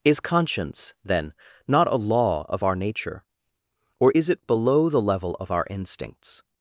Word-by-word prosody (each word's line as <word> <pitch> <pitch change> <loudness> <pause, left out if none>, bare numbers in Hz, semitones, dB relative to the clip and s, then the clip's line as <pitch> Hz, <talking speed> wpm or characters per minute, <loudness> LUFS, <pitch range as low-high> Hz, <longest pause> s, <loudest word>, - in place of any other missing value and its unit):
"Is 150 -1 +5
conscience 155 - -1
then 80 -3 -2 0.3
not - - +5
a - - +1
law 115 +2 +1
of - - -4
our 95 -1 +2
nature? 100 +4 -6 0.7
Or 130 +1 +6
is 165 +2 +3
it 180 - -1
below 135 +8 +3
the 150 - +2
level 95 -4 -1
of 95 +1 -10
our 85 -2 0
instincts? 95 -1 -6
105 Hz, 165 wpm, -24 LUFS, 95-145 Hz, 0.7 s, Or